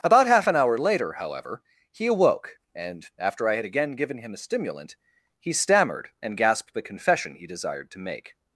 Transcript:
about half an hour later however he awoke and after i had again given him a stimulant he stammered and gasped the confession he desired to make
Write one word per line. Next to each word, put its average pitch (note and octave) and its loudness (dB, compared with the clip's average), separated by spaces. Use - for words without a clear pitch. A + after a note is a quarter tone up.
about A#3+ 6
half A#3 4
an F#3 2
hour B2 4
later C#3+ 0
however D2+ -10
he A3 -6
awoke F#3+ 2
and F2 -10
after G2 -2
i A2 2
had A2+ -6
again C#3+ -4
given C3+ -6
him A2+ -12
a F#2+ -12
stimulant E2+ -8
he E3+ -6
stammered D#3+ 2
and G#2+ -8
gasped A2 2
the A2 -4
confession G2 -2
he D#2+ -16
desired D#2 -8
to F#2+ -16
make F#2 -10